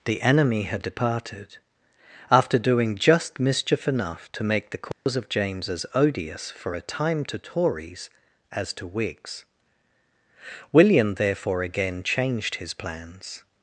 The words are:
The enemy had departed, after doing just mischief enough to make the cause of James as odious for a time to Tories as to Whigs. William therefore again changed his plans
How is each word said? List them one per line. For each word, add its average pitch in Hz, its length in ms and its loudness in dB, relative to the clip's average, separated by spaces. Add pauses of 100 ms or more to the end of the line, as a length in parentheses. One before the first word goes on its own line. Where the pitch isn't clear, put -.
The 110 180 -2
enemy 131 400 4
had 104 180 -4
departed, - 760 -4 (720)
after 127 260 6
doing 117 400 2
just - 420 4
mischief 131 480 0
enough 104 440 -4
to - 120 -6
make 107 280 0
the - 80 -8
cause - 360 -4
of 127 140 -4
James 98 400 -2
as 87 240 -4
odious 127 560 0
for - 260 -8
a 87 80 -6
time 156 440 -2
to - 140 -8
Tories 90 720 -4 (420)
as 101 220 -4
to - 140 -10
Whigs. 92 560 -8 (1300)
William 147 440 8
therefore 98 480 0
again 90 380 -4
changed 127 540 -2
his 87 180 -10
plans 85 680 -12 (200)